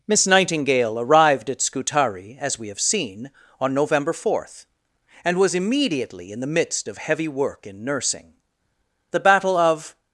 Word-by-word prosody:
Miss 210 -1 +5
Nightingale 140 - +3
arrived 150 +2 +5
at 130 -1 -6
Scutari, 130 -6 -1
as 140 -2 -3
we 110 -2 -12
have 100 - -9
seen, 130 - -1 0.3
on 130 +1 -1
November 150 +3 0
fourth, - - -5 0.6
and 175 +1 0
was 190 -2 +3
immediately 180 - -2
in 105 - -11
the 130 - -6
midst 160 +3 -1
of - - -11
heavy 160 0 -3
work 140 -6 -5
in 100 +1 -17
nursing. 120 - -3 0.8
The 175 - 0
Battle 190 -1 +4
of 160 -2 +1
145 Hz, 155 wpm, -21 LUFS, 125-170 Hz, 0.8 s, Miss